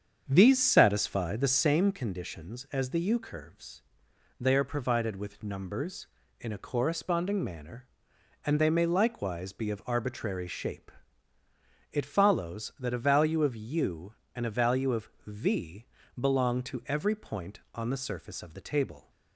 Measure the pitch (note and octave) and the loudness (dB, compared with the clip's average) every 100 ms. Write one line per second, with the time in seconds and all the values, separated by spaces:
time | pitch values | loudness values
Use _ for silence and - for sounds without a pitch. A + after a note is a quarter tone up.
0 | _ _ - C3+ A#3+ C4 - - A2+ G2+ | _ _ 4 8 8 8 4 6 6 4
1 | - G2 E2+ A2 C3 - D3 D3+ G3+ F#3+ | -2 -2 -2 0 0 2 2 4 2 0
2 | A#2 F2+ E2+ E2 E2 A#2+ - C#3 C3 E3+ | -4 -4 -8 -10 -10 -12 -6 -4 -2 -2
3 | F3+ A#3 - D#3+ - - - - _ _ | 0 -2 -2 -12 -12 -18 -20 -20 _ _
4 | _ _ _ _ B2+ C3+ C3 D3 C3 A#2+ | _ _ _ _ 2 2 0 -4 0 0
5 | A2 F#2+ G2+ - G#2+ G2 F#2+ G#2 E3+ - | 0 -4 -8 -6 -6 -4 -4 -4 -4 -8
6 | - _ _ _ A#2 G#2 - A#2+ B2+ - | -18 _ _ _ -8 -6 -4 -2 0 -2
7 | - E3+ F#3 G#3 A#2 E2 D2+ A#2 - _ | -2 -2 0 -2 -2 -6 -12 -14 -16 _
8 | _ _ _ _ - D3 D#3 E3 E3+ F3+ | _ _ _ _ -2 2 4 2 2 2
9 | A#3 - G2 E2+ F#2+ - G#2+ G#2 - A#2+ | 0 0 -4 -4 -8 -4 -4 -4 -2 -2
10 | A2+ - A2 F#2 F2+ - A2 D#2 - - | -2 -4 -4 -4 -6 -4 -6 -6 -14 -20
11 | _ _ _ _ _ _ _ _ _ D3 | _ _ _ _ _ _ _ _ _ -4
12 | C3 - G3+ C#3 E2+ F#2+ - - B2 A#2+ | 0 4 4 4 -2 -8 -10 -6 -2 0
13 | C3+ C#3+ D#3 D#3+ D3 A2+ A2 D#3+ A#2+ D#2+ | 4 4 4 2 2 0 -4 0 0 -2
14 | F#2 - _ - A#2 G#2+ A#2+ C3 C3+ A#2 | -10 -16 _ -4 -2 2 2 2 0 -2
15 | - _ - G#2 C3+ - D#2+ F#2 - _ | -4 _ -14 -2 0 0 -4 -14 -18 _
16 | - - C3+ C3+ B2 B2 B2 B2+ - D3 | -16 -2 0 2 2 0 -4 -8 -4 -2
17 | F#3+ G#3+ - G#2 F2 - _ - A#2 C3 | 0 -4 -4 -6 -6 -12 _ -6 -4 -4
18 | - F2+ - - F2 D#2+ - D3 C3 - | -4 -8 -8 -12 -12 -12 -4 -2 -2 -6
19 | _ _ _ | _ _ _